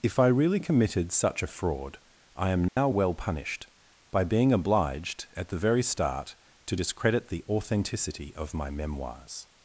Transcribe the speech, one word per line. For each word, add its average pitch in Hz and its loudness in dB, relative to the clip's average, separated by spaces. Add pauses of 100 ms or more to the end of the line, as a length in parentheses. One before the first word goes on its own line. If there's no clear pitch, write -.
If 113 0
I 127 6
really 151 4
committed 104 2
such - 0
a - -4
fraud, 69 -4 (360)
I 95 0
am 90 4
now 135 0
well 98 2
punished, - -6 (440)
by 95 2
being 113 4
obliged, 85 0
at 90 -6
the 92 -4
very 113 2
start, 69 -2 (300)
to 98 -4
discredit 110 0
the 85 -6
authenticity 101 -4
of 78 -8
my 73 -4
memoirs. 69 -8 (160)